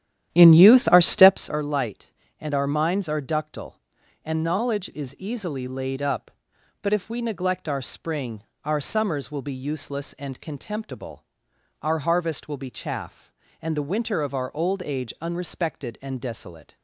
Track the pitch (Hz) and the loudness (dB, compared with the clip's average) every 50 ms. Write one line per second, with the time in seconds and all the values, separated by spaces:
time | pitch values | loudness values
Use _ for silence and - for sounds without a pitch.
0 | _ _ _ _ _ _ _ 175 175 165 160 160 180 208 247 254 - - 175 180 | _ _ _ _ _ _ _ 8 10 10 12 12 12 10 10 8 6 6 6 6
1 | 170 - - - 190 190 - - - - 151 151 147 147 147 143 127 110 - _ | 6 4 6 8 8 8 8 4 -10 -6 -6 -6 -4 -2 -2 -2 -2 -2 -6 _
2 | - _ _ _ _ _ _ _ - 151 143 139 139 143 147 151 156 165 185 202 | -20 _ _ _ _ _ _ _ -6 -2 -2 0 0 0 0 0 0 0 0 -2
3 | 185 156 151 151 139 123 160 151 156 _ - 113 87 67 - _ _ _ _ _ | -4 -4 -4 -6 -4 -2 -2 -4 -4 _ -12 -12 -12 -12 -14 _ _ _ _ _
4 | _ _ _ _ _ 160 160 160 160 165 170 208 240 247 220 208 - - - 156 | _ _ _ _ _ -4 -4 -2 -2 -2 -2 -2 -2 -2 -2 -4 -4 -8 -8 -8
5 | 143 127 131 _ 185 202 247 220 - 170 143 131 127 127 131 131 131 135 135 131 | -8 -8 -8 _ -8 -6 -6 -6 -6 -6 -6 -6 -6 -6 -6 -6 -4 -4 -4 -4
6 | 143 143 127 - _ - _ _ _ _ _ _ _ _ _ _ - 202 214 202 | -2 -4 -4 -4 _ -14 _ _ _ _ _ _ _ _ _ _ -2 -2 -2 -2
7 | - - 226 240 233 233 202 165 180 185 185 - _ 160 143 139 131 - - - | -4 -6 -6 -4 -4 -4 -4 -2 -2 -2 -2 -2 _ -4 -4 -4 -6 -8 -14 -10
8 | _ 165 160 147 135 120 110 104 - _ _ _ _ 151 156 151 - - - 220 | _ -4 -4 -4 -4 -6 -8 -10 -14 _ _ _ _ -2 -2 -2 -4 -2 -2 -2
9 | 220 202 156 143 131 - 147 143 123 143 135 131 127 143 156 156 - - 139 143 | 0 0 -2 -4 -6 -6 -8 -6 -6 -6 -8 -6 -6 -6 -6 -6 -8 -8 -8 -8
10 | 143 - - - 143 135 131 - - 165 147 143 - - 208 226 214 - 131 107 | -8 -10 -12 -10 -8 -8 -8 -8 -10 -10 -10 -10 -8 -8 -8 -8 -6 -10 -12 -10
11 | 95 82 73 - _ _ _ _ _ _ _ _ _ _ _ _ - 156 160 156 | -10 -12 -12 -14 _ _ _ _ _ _ _ _ _ _ _ _ -4 -2 -2 -2
12 | 135 165 170 180 156 165 151 - - - 151 131 135 127 - - - 160 131 110 | 0 0 0 0 0 -2 -6 -6 -8 -8 -8 -6 -8 -10 -10 -8 -8 -6 -6 -6
13 | 90 85 - - - _ _ _ _ _ _ _ - 165 156 147 143 139 180 226 | -6 -10 -14 -20 -20 _ _ _ _ _ _ _ -6 -4 -4 -2 -2 -2 -4 -4
14 | 233 - 220 165 147 135 139 131 127 127 - 151 170 180 196 185 - 151 139 131 | -2 -2 -2 -2 -2 -2 -2 -4 -4 -4 -4 -4 -2 -2 -2 -4 -4 -6 -4 -4
15 | 127 117 - _ 165 170 170 175 180 - - _ 175 160 _ _ - 120 113 - | -6 -8 -10 _ -6 -6 -4 -6 -6 -8 -6 _ -4 -4 _ _ -10 -10 -10 -10
16 | - 135 135 127 123 123 113 - - 98 85 80 73 - - _ | -8 -8 -8 -6 -6 -8 -8 -8 -12 -14 -14 -14 -18 -20 -20 _